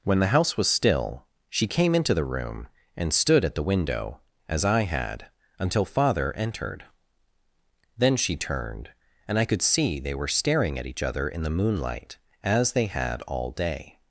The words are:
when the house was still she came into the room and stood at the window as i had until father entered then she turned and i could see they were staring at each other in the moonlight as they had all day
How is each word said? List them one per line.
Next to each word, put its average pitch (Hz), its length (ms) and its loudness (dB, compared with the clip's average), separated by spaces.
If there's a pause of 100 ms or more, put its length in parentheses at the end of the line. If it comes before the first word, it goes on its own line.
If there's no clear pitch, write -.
when 95 160 4
the 95 80 6
house 147 300 2
was 104 120 0
still 64 560 0 (240)
she - 180 0
came 170 260 2
into 165 200 2
the 80 120 2
room 58 420 -6 (300)
and 82 160 -2
stood 151 320 4
at 76 100 -2
the 78 80 0
window 71 560 -2 (300)
as 78 160 0
i 110 180 2
had 64 440 -4 (320)
until 95 260 0
father 107 500 0
entered 110 500 -6 (1120)
then 127 200 4
she - 180 0
turned 57 540 -6 (380)
and 104 100 0
i 113 80 2
could 107 160 0
see 98 380 2
they 69 160 -4
were 71 120 -4
staring 104 520 0
at 62 80 -8
each - 160 -6
other 67 260 -2
in 82 140 -4
the 78 80 0
moonlight 80 680 -2 (260)
as 117 280 2
they 117 160 0
had 64 360 -4
all 62 280 -6
day - 480 -6 (100)